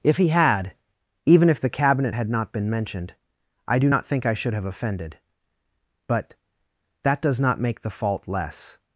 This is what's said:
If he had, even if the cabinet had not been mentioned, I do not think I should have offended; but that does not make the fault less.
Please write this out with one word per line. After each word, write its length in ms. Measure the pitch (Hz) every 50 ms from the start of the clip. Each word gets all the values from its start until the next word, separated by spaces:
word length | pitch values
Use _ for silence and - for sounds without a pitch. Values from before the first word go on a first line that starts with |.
| -
If 140 | 147 151
he 120 | - 190 160
had, 440 | 160 175 165 139 107 98 92 92 - _ _ _ _ _ _ _ _ _ _
even 240 | 143 170 165 170 170
if 100 | 151 -
the 100 | - 123
cabinet 460 | - - 147 139 139 131 139 117 113
had 160 | 120 113 104
not 240 | 120 113 110 - -
been 160 | 107 104 107
mentioned, 440 | 113 113 110 - - 95 87 87 - _ _ _ _ _ _ _ _ _ _
I 120 | - 117 131
do 100 | 131
not 180 | 143 143 123 -
think 200 | - 143 131 -
I 80 | 120 110
should 200 | - - 127 107
have 120 | 107 95
offended; 520 | 95 92 - - 110 101 90 85 80 - _ _ _ _ _ _ _ _ _ _ _ _ _ _ _ _ _ _
but 280 | - 120 110 - _ - _ _ _ _ _ _ _ _ _ _ _ _ _ -
that 180 | 139 139 -
does 200 | - 147 131 120
not 180 | 139 131 - -
make 220 | 123 120 113 -
the 100 | - 107
fault 360 | - - 117 101 98 92 _
less. 520 | - 95 95 85 78 - - - - - _ _ _ _